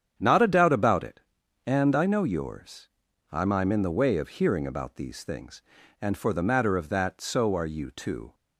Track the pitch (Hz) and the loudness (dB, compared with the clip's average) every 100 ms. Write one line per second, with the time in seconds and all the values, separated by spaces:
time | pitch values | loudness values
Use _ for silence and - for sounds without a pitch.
0 | _ _ 101 170 226 180 175 127 113 90 | _ _ 4 6 6 4 4 4 4 2
1 | 55 - _ _ _ _ - 139 139 139 | -2 -14 _ _ _ _ -2 2 4 2
2 | 185 208 165 82 65 50 - - - _ | 2 0 0 -2 -4 -12 -18 -20 -20 _
3 | _ _ _ 76 95 101 95 107 92 82 | _ _ _ -2 0 2 2 2 0 0
4 | 135 85 71 - 185 90 69 69 64 - | 2 0 -4 -2 0 0 -4 -6 -8 -8
5 | 65 - - 67 - - _ - - _ | -10 -10 -10 -10 -10 -20 _ -20 -20 _
6 | 104 98 117 85 90 131 110 92 76 98 | -6 -2 -2 0 0 0 2 0 -2 -2
7 | 92 _ - 135 110 92 80 78 65 - | -2 _ -6 -2 0 0 -4 -6 -10 -8
8 | - 65 57 _ _ | -8 -8 -10 _ _